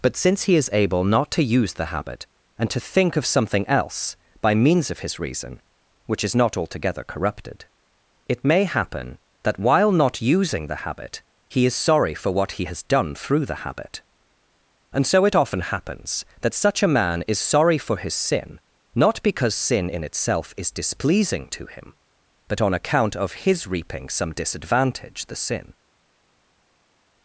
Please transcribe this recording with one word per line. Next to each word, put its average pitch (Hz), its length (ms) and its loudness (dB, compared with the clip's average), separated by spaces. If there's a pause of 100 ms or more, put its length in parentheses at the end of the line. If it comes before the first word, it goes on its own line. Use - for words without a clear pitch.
But 127 140 0
since 190 280 2
he 185 120 4
is 151 180 2
able 92 300 2
not 110 280 2
to 165 120 0
use 117 300 2
the 82 180 -6
habit, 71 340 -8 (320)
and 117 120 0
to - 100 -4
think 185 360 2
of 143 100 0
something 107 420 0
else, - 480 -2 (240)
by 107 160 4
means 147 340 4
of - 100 -6
his - 200 -8
reason, 64 420 -8 (440)
which - 180 -2
is 104 120 -2
not 120 220 2
altogether 85 460 -4
corrupted, - 640 -6 (600)
it - 180 -2
may 165 180 6
happen 73 540 -4 (260)
that 107 160 0
while 156 320 4
not 156 300 2
using 120 460 2
the 76 200 -8
habit - 360 -10 (260)
he 123 160 4
is 123 100 2
sorry 135 380 2
for - 180 -2
what 95 220 0
he 90 120 -2
has 87 180 -10
done 95 320 0
through 147 300 0
the 76 180 -8
habit. - 400 -12 (920)
And 139 120 0
so 190 200 4
it 202 100 2
often 123 260 2
happens - 600 -8 (180)
that 117 140 0
such - 300 2
a 190 40 4
man 90 380 2
is 107 140 0
sorry 156 380 4
for 104 200 -2
his - 160 -6
sin - 460 -4 (340)
not 165 280 4
because 131 320 2
sin 92 380 0
in 82 160 -6
itself - 500 -4
is 92 160 -6
displeasing 131 800 -2
to - 160 -10
him, - 300 -18 (520)
but 107 140 -2
on 98 120 2
account 110 400 0
of 95 300 -6
his 190 240 0
reaping 82 400 -6
some 82 240 -4
disadvantage 120 960 -2
the - 100 -12
sin. - 400 -8 (1500)